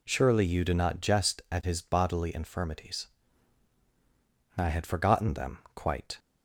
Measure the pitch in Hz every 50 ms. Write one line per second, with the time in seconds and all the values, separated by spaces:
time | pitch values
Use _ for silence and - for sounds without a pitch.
0 | _ - - - 135 127 117 110 98 87 87 90 87 87 90 87 87 85 - 85
1 | - - 104 104 95 - - - - _ 87 87 - 90 85 80 - _ - 90
2 | 90 90 87 85 85 82 - 73 76 - - 90 90 80 78 - - - - -
3 | - _ _ _ _ _ _ _ _ _ _ _ _ _ _ _ _ _ _ _
4 | _ _ _ _ _ _ _ _ _ _ _ - 87 85 80 85 78 - - 85
5 | 92 98 110 - 104 113 71 - 65 65 - - _ - _ - - - 71 -
6 | - _ - - _ _ _ _